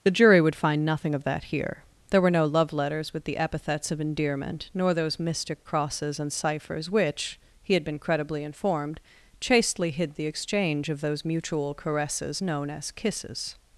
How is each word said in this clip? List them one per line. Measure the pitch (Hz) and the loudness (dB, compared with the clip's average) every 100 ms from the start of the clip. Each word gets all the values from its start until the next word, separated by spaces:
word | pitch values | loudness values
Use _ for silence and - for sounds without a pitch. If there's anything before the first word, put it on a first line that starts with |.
The | 196 | 2
jury | 180 226 185 | 8 10 10
would | 160 | 8
find | 151 156 151 | 2 0 2
nothing | 156 156 156 | 0 0 -2
of | 147 | -2
that | 139 151 | -2 -4
here, | - 143 - - - _ - | -4 -4 -4 -8 -18 _ 2
There | 196 | 4
were | 180 | 6
no | 175 | 4
love | 156 156 156 | 4 2 2
letters | 151 143 151 156 | 0 -2 -4 -6
with | 160 | -8
the | - - | -6 -4
epithets | 160 156 - 151 - | -4 -4 -4 -4 -2
of | 156 | -4
endearment, | 156 151 147 139 - 156 - | -2 0 -2 -2 -6 -8 -8
nor | 185 185 | 0 2
those | 170 160 - | 2 0 -2
mystic | 165 156 - 151 | -2 -4 -6 -10
crosses | - 156 147 - 147 147 | -2 -2 -2 -4 -6 -4
and | 147 | -4
ciphers | - 156 156 - 160 160 | -2 -2 -4 -6 -8 0
which, | 214 160 - - - _ _ | 2 2 -2 -8 -10 _ _
he | - | 0
had | 185 | 0
been | 156 147 | 2 -6
credibly | - 156 147 151 | 0 0 0 -4
informed, | 147 147 202 160 147 160 _ - - - | -6 -2 0 0 -2 -8 _ -20 -20 -12
chastely | - 240 - - 170 | 4 4 4 -2 -2
hid | 147 160 | -2 -4
the | 151 151 | -2 -6
exchange | - - 208 185 147 147 | -4 -2 0 2 0 -2
of | 143 | -2
those | 151 151 | -2 -2
mutual | 165 165 - 156 143 | -2 -4 -2 -2 -2
caresses | 143 160 147 147 - 147 143 | -4 -4 -2 -2 -4 -6 -4
known | 190 147 143 | -2 -2 -4
as | 151 - | -8 -10
"kisses." | - 220 - - 113 - - _ | -4 -4 -4 -10 -10 -10 -12 _